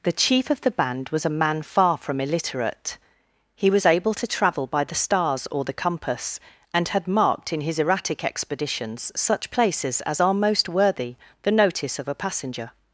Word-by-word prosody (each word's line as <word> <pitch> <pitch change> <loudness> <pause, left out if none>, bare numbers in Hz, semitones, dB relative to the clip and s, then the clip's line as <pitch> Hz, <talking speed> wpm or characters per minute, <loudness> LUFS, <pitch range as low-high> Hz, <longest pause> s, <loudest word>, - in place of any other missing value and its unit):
"The 175 - +2
chief 255 - +3
of 295 -3 0
the 255 - +2
band 130 - -2
was 155 0 -2
a - - 0
man 155 0 0
far 175 +3 +3
from 140 -1 -5
illiterate: 155 +5 -3 0.6
he 195 - +3
was 200 0 +3
able 180 +6 +4
to 240 - -4
travel 180 - +1
by 145 +1 0
the - - -11
stars 170 -10 +1
or 140 -1 -4
the 135 - -5
compass, 170 -8 -3 0.3
and 170 0 +1
had 195 -4 -1
marked 195 -1 +1
in 160 - -2
his 160 +2 -3
erratic 160 0 0
expeditions 135 -6 -4
such 215 -3 0
places 170 - +1
as 150 - -3
are 180 +2 +5
most 205 -1 +2
worthy 175 -10 +1 0.3
the 205 - +1
notice 190 - +2
of - - -8
a 140 - -2
passenger. 130 - -5
170 Hz, 185 wpm, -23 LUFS, 145-195 Hz, 0.6 s, are